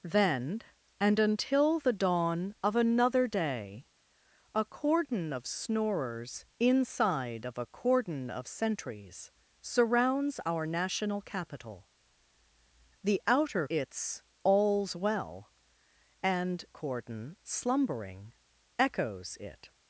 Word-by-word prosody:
Then, 180 - +2 0.4
and 205 +2 +4
until 275 +9 +4
the 255 -5 +2
dawn 180 0 0
of 205 +2 +2
another 240 +2 +4
day, 135 - -3 0.7
a 215 0 +1
cordon 285 - 0
of 130 -2 -6
snorers 150 - -3 0.2
inside 190 - +2
of 125 -1 -8
a 120 -1 -4
cordon 180 - 0
of 125 0 -8
sentries 115 - -5 0.3
surrounds 255 +4 +2
our 165 -1 -1
national 185 +5 -1
capital. 135 - -9 1.2
The 200 -1 +2
outer 245 - +3
its 155 -5 -3 0.2
"All's 200 0 +4
well"; 210 +5 -3 0.7
and 180 -2 0
cordon, 125 - -8
slumbering, 115 - -2 0.5
echoes 130 - 0
it. - - -14
190 Hz, 95 wpm, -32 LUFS, -, 1.2 s, and